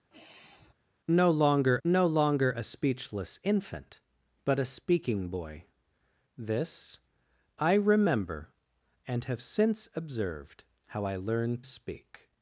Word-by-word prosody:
no 175 +1 +6
longer 145 -5 +4
no 180 +2 +4
longer 150 -5 +3
a 115 -1 -6
speechless 125 - -3
infant, 200 0 -3 0.5
but 140 0 +2
a 135 - +1
speaking 125 - -1
boy. 80 -3 -8 0.7
This 110 -1 -4 0.6
I', 165 +5 +4 0.2
remember; 95 - +2 0.6
and 120 -1 -3
have 125 -4 -5
since 215 0 +1
observed 110 - -6 0.2
how 105 -1 -6
I 95 -1 -3
learned 115 +5 -2
speak. 130 -3 -9
130 Hz, 105 wpm, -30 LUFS, 105-160 Hz, 0.7 s, no